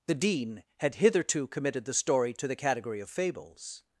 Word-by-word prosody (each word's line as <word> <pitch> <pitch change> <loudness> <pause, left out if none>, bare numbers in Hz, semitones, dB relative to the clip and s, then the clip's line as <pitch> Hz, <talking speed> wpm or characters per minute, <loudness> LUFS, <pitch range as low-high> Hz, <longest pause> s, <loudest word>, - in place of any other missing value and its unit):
The 165 - +2
Dean 125 - -1 0.2
had 145 -1 0
hitherto 180 - +4
committed 140 -2 -3
the 135 - -6
story 120 0 +3
to 140 - -5
the 135 - -3
category 120 -6 -2
of 100 - -13
fables. 180 -1 -6
135 Hz, 180 wpm, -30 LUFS, 120-165 Hz, 0.2 s, hitherto